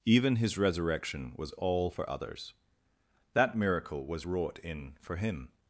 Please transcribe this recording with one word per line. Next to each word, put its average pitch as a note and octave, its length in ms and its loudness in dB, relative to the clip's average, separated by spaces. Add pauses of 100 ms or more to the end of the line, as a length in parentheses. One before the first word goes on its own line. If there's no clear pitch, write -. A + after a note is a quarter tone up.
Even B2 320 6
his A2 200 2
resurrection E2 800 0
was D#2 160 -6
all F2+ 380 0
for - 200 -6
others. - 440 -8 (800)
That A#2 240 2
miracle E2+ 500 0
was E2 220 -6
wrought F2+ 340 -2
in, D2 420 -10
for F2 140 -8
him. F2 340 -6 (200)